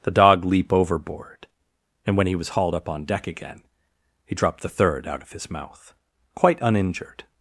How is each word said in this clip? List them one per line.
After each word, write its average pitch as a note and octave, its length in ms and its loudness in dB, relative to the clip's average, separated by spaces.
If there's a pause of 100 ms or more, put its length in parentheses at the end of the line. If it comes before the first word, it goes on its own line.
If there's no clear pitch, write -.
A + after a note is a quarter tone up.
The - 80 -2
dog G2 340 6
leap F#2 260 0
overboard, E2 760 -2 (580)
and G2+ 120 0
when G2 100 2
he F#2 80 -2
was E2+ 140 -6
hauled F2+ 260 -2
up E2 160 -6
on D2+ 160 -8
deck F#2 220 -6
again, D#2 360 -14 (640)
he - 100 -8
dropped - 280 -2
the F2 60 -8
third D#2 380 0
out C#2 160 -8
of - 100 -20
his - 180 -16
mouth, - 440 -14 (400)
quite F3+ 260 2
uninjured. G2+ 640 -2 (160)